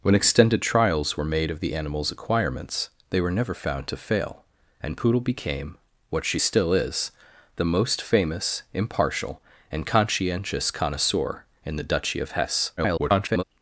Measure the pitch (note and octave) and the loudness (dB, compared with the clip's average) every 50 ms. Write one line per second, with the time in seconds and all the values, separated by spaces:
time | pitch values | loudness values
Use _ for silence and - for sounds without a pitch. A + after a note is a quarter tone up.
0 | - G2+ G2 G2+ - - - - A#2 A2+ A2+ - - - - A2+ A2+ G2+ E2 D2+ | 4 6 4 6 4 6 8 8 8 8 6 2 0 2 4 4 4 4 4 2
1 | D2 - - - D2+ D#2 D#2 D#2+ D#2+ D#2 D#2+ D#2 F#2 - - D#2+ D2+ D2+ D2 D2+ | 0 -2 -2 -2 -2 0 0 0 0 0 -2 -2 -4 -4 -2 -2 -4 -2 -4 -2
2 | D2 - - - - - A2+ A2+ G2+ C#2 C2 B1+ - - - - - - _ _ | -4 -4 -6 -8 -2 0 0 2 2 0 -4 -6 -8 -8 -6 -8 -8 -8 _ _
3 | _ _ - F#2 F2 F2 F2+ G#2 A#2+ G#2 E2+ - - E2 C#2 C2+ - - - - | _ _ 0 0 0 2 0 0 -2 -2 -4 -4 -4 -4 -4 -4 -4 -6 -8 -10
4 | - - A2 G2 - - - - _ _ _ _ _ _ _ _ - D2 - - | -2 0 0 0 0 -4 -8 -14 _ _ _ _ _ _ _ _ -6 -6 -6 0
5 | - A#2 A#2 B2 B2 B2+ B2 - - F2 C#2+ C#2 D2 D#2+ E2 - _ _ _ _ | 2 2 2 2 0 -2 -4 -2 -4 -4 -4 -4 -6 -10 -12 -16 _ _ _ _
6 | _ _ - D#2+ - - - D#2+ - - - A2 F2+ E2 F#2 F#2 E2 C#2+ C2+ - | _ _ -4 -2 -2 -2 -2 -2 -2 2 2 2 4 4 2 2 2 0 -4 -6
7 | - - _ _ - - - - _ _ _ - E2+ E2+ E2+ F2+ A#2 A#2+ - - | -6 -8 _ _ -20 -20 -20 -20 _ _ _ -2 0 2 2 2 2 0 -2 -6
8 | - - - G#2 F2+ D#2 D#2+ - - - - - - _ - - G#2 A2+ - - | 0 2 2 2 2 0 -4 -4 -4 -6 -6 -6 -10 _ -4 -4 -4 -2 0 0
9 | F2+ F#2 - - - - - - _ _ - _ _ _ - D#2 D#2 - - A2+ | 0 0 0 -4 -6 -6 -8 -12 _ _ -20 _ _ _ -6 -6 -4 2 4 4
10 | G#2+ G#2+ - - F#2+ F2+ F2 F#2 G2 - - C2+ - - - - F2+ D2 D2 C#2 | 4 4 0 0 0 0 -2 -2 -4 -4 -4 -2 -4 -4 -2 -2 -2 -2 0 0
11 | - - - F2 C#2 C2 - - - _ _ _ _ D#2 D#2 D2+ D2 - E2+ C#2+ | 0 0 2 0 0 -2 -4 -8 -12 _ _ _ _ -6 -4 -4 -2 0 -2 0
12 | - - - C#2+ C#2+ - - - - - - - - - _ - D#2 G2 E2+ E2 | 0 -2 -4 -4 -6 -4 -2 -4 -2 -2 -2 -4 -4 -4 _ -2 0 0 2 0
13 | - E2 G2+ F#2+ F#2+ - A2 F2 F2+ _ _ _ | 0 0 0 -2 -2 0 -2 -2 -2 _ _ _